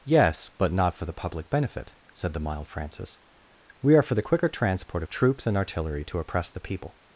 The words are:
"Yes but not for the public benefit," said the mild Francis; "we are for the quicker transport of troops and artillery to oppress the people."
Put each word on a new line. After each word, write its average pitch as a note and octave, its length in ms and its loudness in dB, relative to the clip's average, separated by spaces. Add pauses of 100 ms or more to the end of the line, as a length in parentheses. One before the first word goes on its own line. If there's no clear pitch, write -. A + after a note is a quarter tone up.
"Yes C3 460 4
but F2+ 220 0
not F2+ 240 2
for - 100 -8
the E2 80 -6
public E2+ 360 -8
benefit," - 440 -4 (200)
said E2+ 200 -4
the D#2+ 60 -4
mild D2+ 280 -6
Francis; - 520 -10 (640)
"we C#3+ 140 6
are D3+ 60 8
for B2 140 0
the G2+ 80 2
quicker E3+ 260 2
transport F#2 560 -2
of D#2+ 80 -8
troops C3 380 2
and G2+ 100 2
artillery D#2 480 -2
to - 140 -6
oppress F2 320 -4
the - 100 -10
people." - 360 -10 (180)